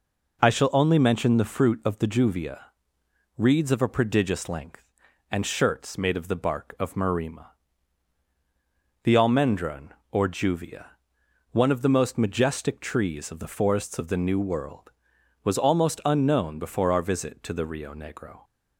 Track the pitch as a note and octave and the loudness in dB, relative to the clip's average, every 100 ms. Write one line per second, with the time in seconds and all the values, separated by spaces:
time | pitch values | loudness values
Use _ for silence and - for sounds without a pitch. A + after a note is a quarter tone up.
0 | _ _ _ _ A#2 - C3+ C#3 D3+ D#3+ | _ _ _ _ 2 4 2 4 4 6
1 | B2 A2+ B2 A#2 G#2 - C3 A#2 A2 G#2 | 4 4 2 2 2 2 2 2 -4 -2
2 | A2 A2 A#2+ F2 D2+ C2+ - _ _ _ | -2 2 0 0 -8 -10 -20 _ _ _
3 | _ _ _ - A2+ D3+ C#3+ A#2+ B2 - | _ _ _ 0 4 4 2 0 0 0
4 | A2+ G#2+ F#2+ E2+ - E2+ D2 - _ _ | 2 2 0 -2 -4 -8 -10 -20 _ _
5 | _ _ _ G2+ G2 - B2+ - - - | _ _ _ -4 -4 0 0 0 -10 -2
6 | F#2+ F2+ F2 F2 E2+ D2 - - F#2+ G2 | -2 -2 -4 -4 -4 -6 -10 -8 -6 -2
7 | F#2+ F2 D#2+ D#2+ - _ _ _ _ _ | -2 -2 -6 -12 -20 _ _ _ _ _
8 | _ _ _ _ _ _ _ _ _ _ | _ _ _ _ _ _ _ _ _ _
9 | - A#2 A#2 B2 C#3+ G2 E2 C#2+ C#2+ - | 2 4 4 4 2 0 -4 -8 -18 -20
10 | _ G#2 G2 F2+ G2 E2+ E2+ - - _ | _ -2 -2 0 -2 -2 -8 -18 -20 _
11 | _ _ _ _ _ A2+ C3 C3 C3+ C3 | _ _ _ _ _ 0 2 2 2 2
12 | B2 - G#2+ F#2+ B2+ - - - - B2+ | 2 0 -2 0 0 0 -6 -6 -4 -2
13 | F#2+ D2 - D#2+ D#2 - G2+ G2+ - - | -2 -4 -12 -12 -14 -2 0 0 -2 -10
14 | E2 F2+ F2+ G2 G2 E2 C#2 - _ _ | -4 -2 0 -2 -2 -6 -8 -16 _ _
15 | _ _ _ _ G#2 F#2+ C3+ E3+ E3 - | _ _ _ _ -2 2 2 2 0 -2
16 | D3 D3+ C3+ D3 D#2+ D#2 E2 - F#2 F2+ | -2 0 2 0 -2 -8 -8 -2 2 0
17 | F2 F2+ D#2 - - E2+ D#2+ D#2 D2 D2+ | 0 -4 -4 -12 -8 -6 -6 -8 -12 -14
18 | D#2 - D#2+ E2+ _ _ _ | -16 -16 -18 -20 _ _ _